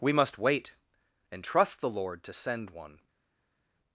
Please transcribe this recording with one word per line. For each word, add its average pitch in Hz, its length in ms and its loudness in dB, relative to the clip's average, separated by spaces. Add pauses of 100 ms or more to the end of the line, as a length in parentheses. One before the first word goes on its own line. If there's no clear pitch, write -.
We 135 100 4
must 143 280 2
wait, 131 340 2 (580)
and 90 120 -12
trust - 360 2
the 135 100 0
Lord 95 340 -4
to 95 100 -12
send 113 380 -6
one." 76 300 -16 (920)